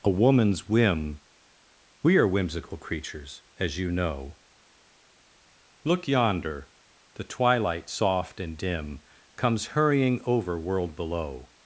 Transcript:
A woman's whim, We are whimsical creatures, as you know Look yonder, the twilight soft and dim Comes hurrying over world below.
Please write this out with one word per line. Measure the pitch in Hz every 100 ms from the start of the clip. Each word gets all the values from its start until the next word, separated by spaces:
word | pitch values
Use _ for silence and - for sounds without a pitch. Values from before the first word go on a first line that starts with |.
A | 104
woman's | 92 123 135 107 90 -
whim, | 113 113 82 76 73 _ _ _ _ _ _ _ _
We | 160 185
are | 107
whimsical | 98 90 82 - 78
creatures, | - 80 - 76 69 - _ -
as | 90 80
you | 92
know | 90 87 69 67 - _ _ _ _ _ _ _ _ _ _ _ _ _ _
Look | 147 180 139
yonder, | 131 117 90 80 73 - _ _ _ _
the | -
twilight | 98 - 123 123 98 85 -
soft | - 101 92 87 -
and | 87 78
dim | 92 85 76 73 _ _ _ -
Comes | 123 113 -
hurrying | 151 151 143 131 123
over | 123 120 87 85
world | 82 95 87
below. | 78 82 85 76 64 64 _